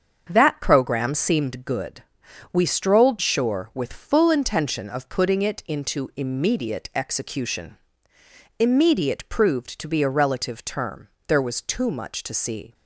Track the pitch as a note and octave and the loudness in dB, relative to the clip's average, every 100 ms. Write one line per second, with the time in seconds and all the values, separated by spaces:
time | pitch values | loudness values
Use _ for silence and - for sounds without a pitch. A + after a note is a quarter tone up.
0 | _ _ - F#3 D4 - - C#3+ B2+ A#2 | _ _ 0 4 4 2 4 6 6 -2
1 | A#2+ D3 - D#3+ C#3 B2+ B2+ A#2 D2+ - | -2 -4 0 0 0 -6 -6 -4 -6 -12
2 | _ _ - - - F3+ F3 - G3 G#3 | _ _ -20 -20 -2 0 0 -2 4 6
3 | C4 A3+ - - A#2+ G2 G2 C3 A#2+ - | 6 4 -2 0 0 -2 -6 -8 -8 -8
4 | - D4+ E4 D#4 C4 G3 D3 - G2+ A#2 | 0 4 4 2 0 0 -2 -4 -6 -10
5 | - - F#3 G3 G3+ G3+ - D3+ C#3 D3 | -6 0 0 2 -2 -4 -6 -6 -4 -6
6 | C3+ - C3+ C3 F3 A#3 A2+ G2+ - - | -6 -6 -4 -2 0 0 -4 -8 -6 -6
7 | C3 - - - A#2+ - D#2+ - _ _ | -6 -8 -6 -6 -6 -6 -10 -18 _ _
8 | _ _ _ - _ _ A#3 C4 E4 A#3 | _ _ _ -20 _ _ 2 4 4 4
9 | C#3+ A2+ - - G#3 B2+ - - D3+ D#3+ | 0 -4 -6 0 2 0 -6 -14 -4 0
10 | C#3 C#3 C#3+ C3 - A2+ - - A#2 - | 0 2 0 0 -6 -8 -10 -6 -6 -8
11 | - _ - D3+ B2+ - - - B3 C3+ | -20 _ 0 0 2 -6 -8 -2 -2 -2
12 | G2+ - - A#2+ - A2 A#2+ _ | -8 -10 -8 -8 -6 -8 -10 _